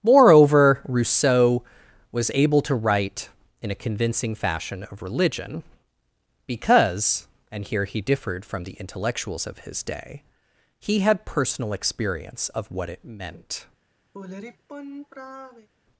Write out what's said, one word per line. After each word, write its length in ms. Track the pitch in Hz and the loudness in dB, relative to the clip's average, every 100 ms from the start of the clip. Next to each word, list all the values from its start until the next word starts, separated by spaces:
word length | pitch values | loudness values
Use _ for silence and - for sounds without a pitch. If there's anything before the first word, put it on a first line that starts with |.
Moreover, 760 | 214 277 240 151 147 147 139 131 - | 6 8 10 10 8 8 6 4 0
Rousseau 760 | 123 117 - 139 127 123 123 - _ _ _ _ | 0 2 4 4 4 4 2 -4 _ _ _ _
was 200 | 120 - | -4 -2
able 280 | 139 147 147 | 0 2 2
to 120 | - | 2
write 540 | 123 107 104 98 - - _ _ _ | -2 2 0 0 -8 -14 _ _ _
in 80 | 104 | -8
a 60 | |
convincing 580 | 98 117 104 117 117 113 | -6 -6 -2 -2 -2 -4
fashion 500 | 107 95 82 - 95 101 | -4 -4 -4 -8 -12 -12
of 120 | 104 | -12
religion, 600 | 92 123 175 - 90 160 - _ _ _ _ _ _ _ - | -8 -2 -2 -4 -10 -14 -14 _ _ _ _ _ _ _ -12
because 800 | 120 - 240 107 92 - - - _ _ | -8 2 4 4 -2 -2 -4 -8 _ _
(and 160 | 104 101 | -12 -6
here 180 | 104 | -4
he 160 | 98 110 | -4 -6
differed 420 | 101 135 - 92 | -2 -4 -2 -8
from 200 | - 95 | -8 -10
the 120 | 90 - | -10 -12
intellectuals 680 | 98 95 107 - - 80 | -14 -6 -6 -4 -8 -8
of 140 | - - | -8 -10
his 240 | - - | -10 -8
day) 400 | - - - 143 _ _ _ _ _ _ | -8 -10 -14 -20 _ _ _ _ _ _
he 220 | - 208 | -4 0
had 240 | 190 208 | 2 0
personal 460 | - - 131 - 110 | -2 -4 -2 -4 -6
experience 760 | 98 - - 104 82 87 - - | -4 -4 -4 -6 -6 -10 -8 -6
of 180 | 117 104 | -6 -8
what 180 | 92 87 | -8 -8
it 140 | 87 | -10
meant. 640 | 151 107 87 82 _ - - _ _ _ _ 202 190 185 214 _ _ 285 277 277 285 269 262 269 262 233 208 _ _ | -16 -14 -14 -14 _ -14 -14 _ _ _ _ -18 -14 -14 -16 _ _ -16 -14 -14 -16 -18 -16 -16 -18 -20 _ _ _